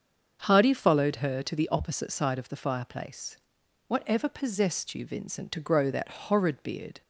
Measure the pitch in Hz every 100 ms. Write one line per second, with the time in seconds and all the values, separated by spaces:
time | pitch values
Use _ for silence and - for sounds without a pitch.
0 | _ _ _ _ - 196 240 269 185 151
1 | 143 147 143 131 139 151 160 156 - -
2 | - - 143 131 - 139 143 127 123 -
3 | - - - - _ _ _ _ _ 247
4 | - 220 294 - 262 190 190 - - -
5 | 120 135 - - 143 165 143 160 139 131
6 | - - - 208 180 131 - 107 92 -